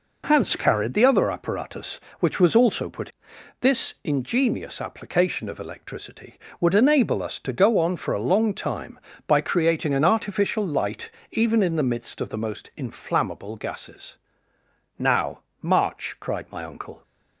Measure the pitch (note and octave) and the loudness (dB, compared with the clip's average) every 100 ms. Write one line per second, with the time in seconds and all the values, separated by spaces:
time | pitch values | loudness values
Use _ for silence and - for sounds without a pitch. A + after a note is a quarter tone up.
0 | _ _ - D4 - - - G#2+ A2 E3 | _ _ 2 4 4 2 2 2 0 4
1 | B3 A#3 G#2+ F2+ - F#2+ - - - - | 6 6 2 -2 -4 -4 -6 -10 -10 -14
2 | - - D#3+ - F3 A3+ B3 - F2 - | -16 -2 -2 4 4 6 4 2 -6 -6
3 | G#2+ _ _ - - _ C4+ C4 - - | -10 _ _ -20 -20 _ 2 2 -4 -8
4 | - C#3+ B2+ A#3+ C4 G#2 D#2+ - - - | -4 -2 0 0 0 -2 -6 -8 -10 -10
5 | - F3+ F#3 - G#2 E2 E2 F2+ - G2+ | -2 0 2 -2 -6 -8 -10 -10 -12 -12
6 | - - - _ - - E3+ F#3+ C4 D4+ | -12 -16 -20 _ -20 0 2 4 4 4
7 | D#3+ G#2+ F2+ - - A#2+ G#3 G#3+ E3 F3 | 2 0 -2 -6 -6 2 4 4 0 -2
8 | - G#2 A#2 G3 A3+ G3+ D3 G2+ C2+ - | -2 -2 0 2 2 -2 -4 -6 -8 -16
9 | - - - D3 - F3 D#3+ E3 D3+ C#3 | -20 -20 0 0 2 2 2 2 0 2
10 | D#3 G#3+ - G3 G3 - G3 C#3 G#2 - | 4 2 -2 -2 0 0 0 0 -2 -4
11 | - - _ - A3+ A3+ F#3 E3 C3 A#2+ | -14 -16 _ 0 2 4 2 2 0 0
12 | - - A#2+ A2 A2 G#2 - - B2+ - | -6 -6 -4 -2 -4 -6 -12 -8 -8 -8
13 | - E3 G#2+ F2 G2+ A2 A2 D#2+ - - | -2 -2 0 -6 -10 -6 -8 -8 -14 -16
14 | - - _ _ _ _ _ _ _ - | -20 -20 _ _ _ _ _ _ _ -4
15 | C3 A#2 D2+ - _ _ D#3+ F3+ F#2+ - | 0 0 -2 -8 _ _ 0 2 2 -4
16 | - - - G2 E2 F#2 D#2+ D2+ - E2+ | -14 -10 -6 -6 -6 -10 -10 -10 -12 -14
17 | _ _ _ _ | _ _ _ _